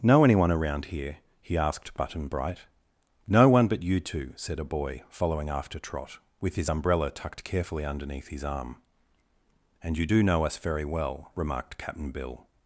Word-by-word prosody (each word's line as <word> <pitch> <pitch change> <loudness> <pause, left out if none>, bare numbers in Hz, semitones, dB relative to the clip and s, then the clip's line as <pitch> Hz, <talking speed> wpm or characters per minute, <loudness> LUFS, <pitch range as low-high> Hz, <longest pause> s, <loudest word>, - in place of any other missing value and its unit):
"Know 135 +6 +9
anyone 95 -10 +7
around 75 -4 -1
here?" 75 -5 -7 0.2
he 85 - -3
asked 75 -2 -2
Button 75 -3 -5
Bright. - - -5 0.6
"No 120 +6 +9
one 125 -2 +8
but 110 -4 -2
you 95 +1 +1
two," 75 -6 -7
said - - -6
a - - -4
boy, 70 -4 -5
following 80 -3 -2
after 70 -2 -6
Trot, - - -10 0.2
with - - -3
his - - -1
umbrella 80 -2 +2
tucked - - -11
carefully 85 -5 -3
underneath 70 -1 -7
his 75 -1 -9
arm. 65 -4 -7 1.0
"And 80 -2 -3
you 85 -1 0
do 110 +5 +5
know 85 -5 +4
us - - -2
very 75 -3 -3
well," 80 0 -5
remarked 75 -7 -5
Cap'n 75 -4 -8
Bill. 65 -1 -10
80 Hz, 175 wpm, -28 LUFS, 70-90 Hz, 1.0 s, Know